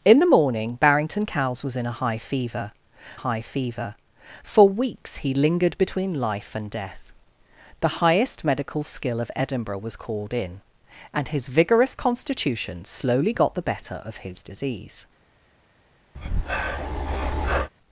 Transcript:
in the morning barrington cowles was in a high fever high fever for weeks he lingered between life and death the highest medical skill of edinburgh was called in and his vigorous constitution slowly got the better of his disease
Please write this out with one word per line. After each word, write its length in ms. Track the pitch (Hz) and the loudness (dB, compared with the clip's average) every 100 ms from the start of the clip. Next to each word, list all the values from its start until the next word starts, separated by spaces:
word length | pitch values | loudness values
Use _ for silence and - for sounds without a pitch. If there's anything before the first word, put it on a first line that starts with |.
in 140 | - 254 | 8 8
the 120 | 349 | 8
morning 500 | 240 143 113 110 123 | 6 4 2 -2 2
barrington 460 | 151 147 151 208 214 | 4 4 0 -4 -2
cowles 360 | 165 131 123 | -2 -2 -2
was 120 | 139 | -4
in 100 | 123 | -2
a 60 | 120 | -4
high 260 | 117 123 113 | -2 -4 -4
fever 540 | - 135 120 107 104 _ _ _ - | -4 -4 -2 -6 -8 _ _ _ -20
high 260 | - 127 113 | -8 -4 -4
fever 540 | - 139 127 117 113 - _ _ - - | -4 -4 -4 -6 -10 -10 _ _ -20 -20
for 240 | - - 196 | 2 6 8
weeks 500 | 196 262 - - - | 6 -2 -2 -8 -4
he 160 | 139 | 0
lingered 440 | 135 151 170 175 - | 2 2 4 0 2
between 420 | 185 190 190 156 | -2 0 -2 -2
life 340 | 117 104 - | -2 -2 -6
and 160 | 110 104 | -8 -6
death 440 | 113 95 - - - _ _ _ _ - - | -6 -8 -12 -20 -20 _ _ _ _ -20 -2
the 240 | 151 - | -2 4
highest 400 | 170 175 254 - | 4 4 2 0
medical 400 | 156 135 165 151 | 0 0 -2 -4
skill 380 | 147 - 131 117 | -2 -2 -2 -2
of 100 | 120 | -4
edinburgh 460 | - 135 127 107 98 | -4 -2 -2 -4 -6
was 160 | 110 - | -6 -6
called 380 | - 107 104 | -4 -6 -2
in 260 | 123 92 95 _ _ _ - - | -4 -4 -8 _ _ _ -20 -6
and 160 | 151 131 | -6 -2
his 180 | 147 123 | -4 2
vigorous 480 | 131 170 226 254 - | 2 4 4 4 2
constitution 880 | 247 240 - 262 - 117 - 87 | 0 -2 -4 -2 -2 -2 -6 -8
slowly 480 | - - 127 127 175 | -4 -2 2 2 2
got 240 | 233 147 | 2 0
the 80 | - | 2
better 400 | - 107 - 87 | -4 -4 -6 -8
of 140 | - - | -10 -12
his 240 | 95 92 | -8 -8
disease 640 | - 98 139 104 95 - - _ _ _ _ _ _ _ _ _ _ - - - - - - - - - - 67 67 - 71 - - _ _ | -6 -4 -4 -6 -4 -4 -4 _ _ _ _ _ _ _ _ _ _ -14 -2 -2 -2 -4 -4 -6 -6 -6 -4 -2 -2 -2 0 -2 -4 _ _